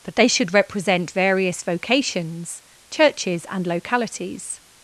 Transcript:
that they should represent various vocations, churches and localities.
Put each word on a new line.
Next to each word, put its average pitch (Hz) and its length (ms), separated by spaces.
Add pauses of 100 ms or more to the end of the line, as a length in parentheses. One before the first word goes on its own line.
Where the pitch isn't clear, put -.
that - 120
they 233 120
should 180 260
represent 190 580
various 190 540
vocations, 170 960 (280)
churches 190 600
and 190 160
localities. 190 920 (240)